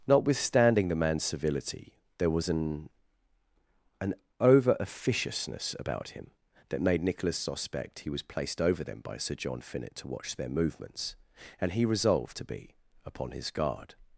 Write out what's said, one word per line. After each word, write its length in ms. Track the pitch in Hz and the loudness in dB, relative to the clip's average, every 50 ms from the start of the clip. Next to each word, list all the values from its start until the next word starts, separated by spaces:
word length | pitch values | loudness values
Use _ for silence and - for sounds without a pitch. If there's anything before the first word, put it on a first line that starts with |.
| - | 6
Notwithstanding 800 | - 139 139 - 143 135 - - - - 127 117 120 113 104 95 | 6 4 6 6 2 0 0 -2 2 4 6 8 8 8 6 4
the 80 | 87 82 | 4 2
man's 280 | 80 82 80 80 78 - | 2 2 2 2 0 -2
civility, 720 | - - 71 76 78 71 67 - - - - - - _ _ _ _ _ | -4 -4 0 0 0 0 0 -4 -6 -10 -10 -14 -20 _ _ _ _ _
there 140 | - 87 82 | -2 0 2
was 180 | 80 82 80 90 | 2 2 0 0
an 400 | 82 80 80 78 76 76 76 - _ _ _ _ _ _ _ _ _ _ _ _ _ _ _ _ _ _ _ _ _ _ | 0 0 0 -2 -4 -6 -8 -14 _ _ _ _ _ _ _ _ _ _ _ _ _ _ _ _ _ _ _ _ _ _
an 140 | 98 98 - - _ _ _ _ | -4 -4 -4 -6 _ _ _ _
over 380 | 120 127 131 139 123 127 117 - | 8 8 8 8 8 4 2 2
officiousness 960 | 101 - - - - 131 120 - - - - - - - 57 - - - - | -2 -6 -8 -2 -2 0 0 0 -4 -4 -6 -6 -8 -8 -8 -8 -8 -8 -8
about 340 | - - - 60 - - - | -6 -4 -4 -4 -4 -6 -10
him 200 | - - - - _ _ _ _ _ - _ _ | -12 -14 -16 -16 _ _ _ _ _ -20 _ _
that 120 | - 65 | -4 0
made 220 | 82 92 90 82 82 | 2 2 2 4 2
Nicholas 340 | 92 87 - - 87 82 | 0 0 0 -2 -2 -2
suspect 640 | - - - 69 - - - - 71 - - _ - | -2 -6 -6 -6 -6 -8 -8 -6 -8 -8 -8 _ -12
he 80 | - 78 | -8 -6
was 140 | 71 71 - | -6 -6 -8
placed 380 | - - - 71 - - - | -6 -6 -6 -4 -4 -4 0
over 240 | 82 87 90 82 73 | 2 2 2 0 -4
them 160 | 64 50 55 | -10 -10 -10
by 160 | - - 53 | -10 -10 -8
Sir 180 | - - - 73 | -8 -6 -6 -6
John 260 | - - 71 62 62 | -4 -4 -6 -6 -6
Finett 340 | - - - 67 58 - _ | -10 -8 -8 -8 -8 -8 _
to 120 | - - | -12 -10
watch 300 | 69 64 - - - - | -8 -8 -8 -8 -10 -8
their 120 | - 67 62 | -6 -6 -2
movements, 680 | 65 80 85 78 - - 50 - - - - - - - - _ _ - - - - _ | 0 0 0 0 0 -4 -16 -14 -10 -10 -10 -10 -12 -14 -20 _ _ -20 -20 -20 -6 _
and 140 | - 90 90 | -2 -2 2
he 120 | 113 117 | 0 2
resolved 520 | 110 110 98 - 110 92 69 58 - - | 2 2 4 4 4 4 4 2 -4 -10
to 80 | - - | -12 -10
be 300 | - 55 50 50 - _ _ _ _ _ - _ | -8 -10 -12 -12 -18 _ _ _ _ _ -16 _
upon 280 | - - - 64 62 65 | -14 -8 -8 -8 -6 -6
his 180 | 65 62 - | -8 -8 -6
guard. 440 | _ - 78 69 57 50 - - - _ - _ - | _ 0 0 0 -2 -4 -12 -20 -20 _ -20 _ -20